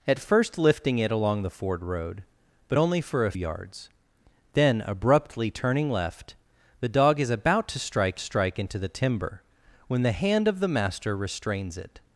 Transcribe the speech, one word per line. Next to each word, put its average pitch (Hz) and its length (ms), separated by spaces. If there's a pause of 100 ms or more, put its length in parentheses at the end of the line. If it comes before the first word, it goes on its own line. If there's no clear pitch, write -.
At 135 120
first - 380
lifting 151 400
it 110 140
along 104 320
the 92 80
ford 92 320
road, 87 400 (460)
but 131 100
only 170 240
for 123 260
a 95 60
yards. 90 580 (640)
Then 131 320
abruptly 117 640
turning 139 400
left, 90 460 (440)
the 123 100
dog 143 300
is 127 120
about 165 380
to - 100
strike 95 420
strike 95 420
into 101 180
the 95 120
timber, 110 540 (440)
when 127 140
the 123 100
hand 208 360
of 190 120
the 196 80
master 104 480
restrains 98 640
it. - 240 (140)